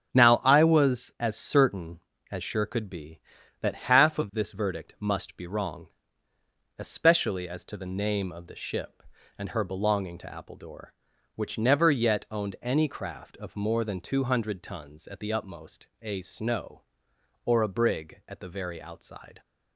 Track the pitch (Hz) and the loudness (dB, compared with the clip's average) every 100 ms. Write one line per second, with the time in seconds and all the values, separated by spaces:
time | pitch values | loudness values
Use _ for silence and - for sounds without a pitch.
0 | _ 131 120 120 131 143 165 160 143 123 | _ 6 8 8 8 8 8 6 4 2
1 | - _ 117 - - 143 135 98 82 85 | -6 _ -4 -4 2 4 4 2 -8 -10
2 | _ _ _ 98 - 110 107 117 104 90 | _ _ _ -8 -4 -2 -2 -2 -4 -10
3 | 76 82 _ - _ _ 107 - - 127 | -10 -16 _ -20 _ _ -4 -4 4 6
4 | 156 - 104 107 101 95 101 82 - _ | 6 2 -4 -2 -4 -2 -4 -4 -12 _
5 | 104 98 - - 87 104 92 80 82 _ | -2 -2 -4 -12 -6 -4 -4 -6 -16 _
6 | _ _ _ _ _ _ _ - 104 - | _ _ _ _ _ _ _ -12 -10 2
7 | 160 170 117 92 90 90 - 95 92 95 | 4 4 0 -4 -6 -8 -8 -8 -4 -2
8 | 104 104 95 82 87 92 - 107 80 _ | 0 0 -2 -8 -12 -12 -6 -6 -6 _
9 | - - _ - 98 113 92 95 107 104 | -20 -20 _ -10 -4 -2 -2 0 2 2
10 | 92 85 87 82 - 85 82 76 - _ | -2 -8 -10 -12 -14 -14 -14 -14 -16 _
11 | _ _ _ - 107 - 117 143 165 135 | _ _ _ -6 -4 0 2 4 4 4
12 | 113 107 - 107 101 - 123 139 156 - | 2 0 -2 -4 -4 -4 0 2 2 -2
13 | 92 73 76 - 104 104 107 113 107 92 | -8 -8 -16 -12 -10 -4 0 0 0 -4
14 | - 135 127 123 107 98 - 87 73 76 | -2 -2 2 0 0 -6 -6 -10 -10 -16
15 | - 98 104 107 95 85 80 - - _ | -14 -8 -4 -4 -4 -14 -14 -18 -20 _
16 | 110 98 90 - 113 113 69 - _ _ | -6 -6 -8 -6 -2 -2 -4 -16 _ _
17 | _ _ _ _ - 117 107 95 117 87 | _ _ _ _ 0 2 2 2 2 2
18 | 78 - - 98 92 92 90 85 80 85 | -8 -18 -16 -12 -8 -6 -6 -8 -12 -14
19 | - - - - _ _ _ | -14 -16 -16 -20 _ _ _